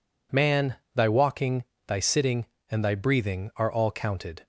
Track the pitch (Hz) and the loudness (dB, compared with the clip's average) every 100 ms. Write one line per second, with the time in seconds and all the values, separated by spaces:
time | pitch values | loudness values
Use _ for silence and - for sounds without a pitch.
0 | _ _ _ 131 147 143 139 117 _ - | _ _ _ 0 2 2 0 -4 _ 0
1 | 110 113 143 - 131 127 - _ - 101 | 2 4 2 0 -2 -2 -6 _ -6 -4
2 | - 151 135 120 110 _ _ 110 104 101 | 0 0 0 -2 -6 _ _ -2 0 0
3 | 131 135 101 92 101 - 113 117 110 - | 2 2 0 -4 -8 -4 -2 0 -2 -2
4 | 110 95 87 82 | -4 -4 -6 -12